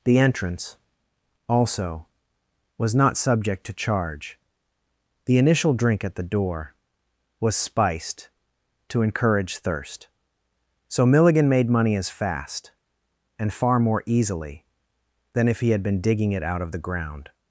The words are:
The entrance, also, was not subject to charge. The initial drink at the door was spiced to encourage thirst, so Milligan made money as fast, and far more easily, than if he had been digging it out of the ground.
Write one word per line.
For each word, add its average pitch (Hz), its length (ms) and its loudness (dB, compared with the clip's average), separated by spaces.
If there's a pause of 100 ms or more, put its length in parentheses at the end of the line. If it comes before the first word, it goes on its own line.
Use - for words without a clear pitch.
The 123 160 4
entrance, 101 580 -2 (680)
also, 104 600 -2 (720)
was 113 180 -2
not 135 220 4
subject 107 480 -2
to 98 80 -12
charge. 85 640 -6 (880)
The 127 120 4
initial 151 360 4
drink 117 300 0
at 95 120 -8
the 90 80 -8
door 90 520 -4 (640)
was 110 160 0
spiced - 720 -2 (600)
to 117 120 0
encourage 107 560 0
thirst, - 500 -6 (800)
so - 180 0
Milligan 151 440 6
made 127 200 2
money 113 260 2
as 95 140 -4
fast, - 640 -8 (680)
and 110 120 -2
far 123 280 0
more 110 260 0
easily, 98 600 -2 (680)
than 117 140 2
if 117 140 0
he 117 100 2
had 104 100 0
been 98 200 -2
digging 107 300 0
it 95 120 -4
out 87 180 -4
of 85 100 -6
the 90 60 -8
ground. 78 540 -8 (200)